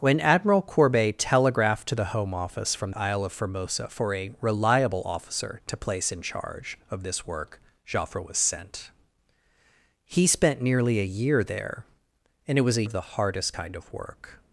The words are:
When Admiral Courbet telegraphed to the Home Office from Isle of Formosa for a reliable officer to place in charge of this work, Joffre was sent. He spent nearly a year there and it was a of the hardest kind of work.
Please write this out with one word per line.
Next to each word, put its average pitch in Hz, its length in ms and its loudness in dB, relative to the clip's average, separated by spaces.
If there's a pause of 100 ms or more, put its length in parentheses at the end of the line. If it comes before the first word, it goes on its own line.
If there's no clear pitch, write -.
When 139 180 4
Admiral 185 440 4
Courbet 120 560 4
telegraphed 120 680 2
to - 40 -2
the 110 120 0
Home 98 280 -4
Office 90 400 -4
from 98 200 -6
Isle 101 320 -2
of 92 60 -6
Formosa 95 560 -4
for 101 260 -2
a 95 160 -4 (100)
reliable 110 640 2
officer 90 640 -6
to - 100 -6
place - 360 -4
in 87 100 -8
charge - 560 -8 (140)
of 98 100 -6
this 92 240 -6
work, 78 340 -8 (280)
Joffre 87 360 -4
was - 140 -8
sent. - 540 -4 (1120)
He 180 220 4
spent 139 340 4
nearly 123 380 2
a 101 40 0
year 110 400 0
there 98 420 -6 (600)
and 139 80 0
it 139 60 4
was 123 160 4
a 110 60 0
of 107 100 -4
the 95 80 -2
hardest 95 540 -4
kind 87 240 -10
of - 180 -12
work. - 460 -14 (120)